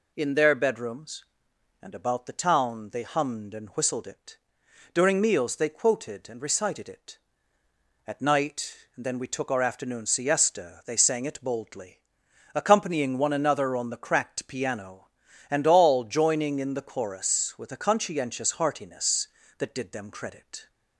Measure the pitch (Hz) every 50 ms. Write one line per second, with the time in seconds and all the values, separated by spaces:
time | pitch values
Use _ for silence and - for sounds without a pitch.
0 | _ _ _ - 151 143 139 151 151 151 147 123 143 135 120 110 120 117 117 139
1 | 156 - - - _ _ _ _ _ _ _ _ _ _ _ _ - 95 98 98
2 | - 123 123 123 - - - - - 180 170 143 127 120 117 110 107 101 - 120
3 | 113 - - 160 151 131 117 110 104 101 104 107 107 101 - - 156 - 151 117
4 | - 98 - _ _ - - _ _ _ _ _ _ _ _ - - _ _ 175
5 | 180 190 196 190 208 226 202 143 123 117 - - 156 151 - - - 226 214 -
6 | - - 101 95 - - 113 123 135 147 - - 214 202 156 - 101 - - _
7 | _ - - _ _ _ _ _ _ _ _ _ _ _ _ _ _ _ _ _
8 | _ - 107 _ 127 143 147 143 143 147 _ - - - - - - _ _ -
9 | 117 127 127 123 127 123 - - 147 - 135 127 127 123 - - 139 123 123 117
10 | 110 - - - 123 135 160 151 - - _ 101 90 85 85 - _ - 120 107
11 | - - 131 123 127 151 151 - 127 131 120 113 107 _ - 98 92 92 - _
12 | _ _ _ _ _ _ _ _ _ _ _ 151 - - 208 208 - 175 175 156
13 | 143 131 131 127 143 147 143 143 147 147 143 143 139 131 127 123 120 117 117 -
14 | - - 170 147 127 - _ - - - 135 131 131 131 127 107 95 95 92 95
15 | _ _ _ _ _ _ - - - _ 143 143 143 156 165 185 175 156 135 127
16 | 120 107 - 156 156 160 160 156 151 147 143 139 135 139 135 139 - - - 135
17 | 117 101 95 95 - - - - - - - - 117 - 131 - - 202 220 226
18 | - - 165 143 127 120 - - 113 - - - 165 147 - - 104 87 85 90
19 | - - - - - _ _ _ _ - _ _ - - _ 131 113 - - 107
20 | 98 107 - - - 101 - - _ _ - - - _ _ _ _ _ _